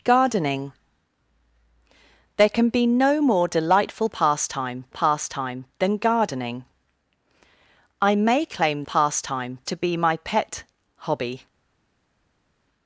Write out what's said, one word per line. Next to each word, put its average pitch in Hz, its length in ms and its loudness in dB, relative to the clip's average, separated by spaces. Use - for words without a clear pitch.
GARDENING. 170 680 0
There 208 120 6
can 233 200 2
be 240 180 2
no 269 340 2
more 196 260 2
delightful 180 600 0
pastime 135 800 -2
pastime 135 760 -4
than 202 220 0
gardening. 131 680 -2
I 202 140 4
may 233 320 2
claim 151 360 -2
pastime 135 800 -2
to - 100 -6
be 175 220 -2
my 165 200 0
pet - 460 -4
"hobby." 131 420 -4